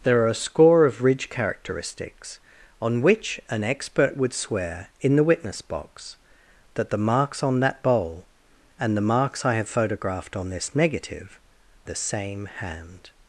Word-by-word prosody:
There 120 Hz, -3 st, +5 dB
are 115 Hz, -, +4 dB
a 115 Hz, -, -1 dB
score 160 Hz, 0 st, +7 dB
of 125 Hz, -3 st, -1 dB
ridge 130 Hz, -1 st, +2 dB
characteristics -, -, -7 dB, 0.4 s
on 115 Hz, +1 st, 0 dB
which 205 Hz, +6 st, +3 dB
an 110 Hz, -3 st, -3 dB
expert 135 Hz, +3 st, 0 dB
would 130 Hz, -2 st, -1 dB
swear 90 Hz, -7 st, -5 dB
in 135 Hz, 0 st, +3 dB
the 150 Hz, -, +6 dB
witness 150 Hz, -, 0 dB
box -, -, -11 dB, 0.6 s
that -, -, -3 dB
the -, -, -1 dB
marks 125 Hz, +8 st, 0 dB
on 130 Hz, -2 st, +2 dB
that 135 Hz, 0 st, 0 dB
bowl 95 Hz, -9 st, 0 dB, 0.5 s
and 110 Hz, -2 st, 0 dB
the 105 Hz, +1 st, 0 dB
marks 130 Hz, +4 st, 0 dB
I 125 Hz, -2 st, +3 dB
have 110 Hz, -2 st, -2 dB
photographed 105 Hz, -5 st, -3 dB
on 95 Hz, -1 st, -6 dB
this 90 Hz, +3 st, -6 dB
negative 160 Hz, +3 st, -2 dB, 0.4 s
the -, -, -11 dB
same 100 Hz, 0 st, -5 dB
hand." 90 Hz, 0 st, -12 dB
115 Hz, 160 wpm, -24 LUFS, 100-135 Hz, 0.6 s, score